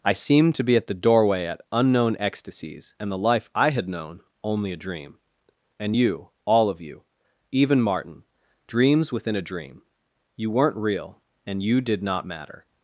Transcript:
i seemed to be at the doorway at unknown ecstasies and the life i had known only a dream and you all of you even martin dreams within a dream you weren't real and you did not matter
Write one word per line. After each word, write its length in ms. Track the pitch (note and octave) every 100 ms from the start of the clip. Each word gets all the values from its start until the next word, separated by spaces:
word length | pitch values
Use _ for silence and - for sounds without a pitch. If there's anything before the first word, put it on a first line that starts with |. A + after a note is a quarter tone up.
i 100 | G2+
seemed 420 | G2+ - C#3+ E3
to 80 | D#3+
be 120 | B2
at 120 | A#2 -
the 60 |
doorway 520 | F#2 A#2 A2+ G#2 F#2+
at 160 | E2+ E2 -
unknown 460 | A#2 C3 B2+ A#2 G#2
ecstasies 760 | G2+ - - - D#2+ D2+ - _
and 120 | G2+
the 60 | F#2+
life 320 | G#2+ A#2+ -
i 160 | G#2 C#3+
had 180 | C3 F#2
known 340 | F2 D#2 F2 _ _
only 280 | G#2+ G#2+ G2+
a 60 | E2+
dream 400 | F#2 E2 D2 - _ _ _ _ _ _
and 160 | G#2+
you 340 | A2+ A#2+ D#2+ - _ -
all 240 | A2+ G#2+
of 100 | E2+
you 220 | D#2 C2+ _ _ _ _ _
even 300 | C3+ C#3 C#3
martin 420 | A2 F#2 D2 D#2 _ _ _ _ _
dreams 440 | A2+ C3 D3+ D#3
within 240 | A#2 - G#2
a 60 |
dream 400 | E2+ F2+ C#2+ C2 _ _ _ _ _ -
you 140 | A2
weren't 260 | A2+ D3 -
real 420 | G#2+ F#2+ D#2 - _ _ -
and 160 | G2
you 200 | G2+ B2+
did 200 | A#2+ G#2
not 240 | G2 F#2 F2+
matter 380 | E2 D2 - _ _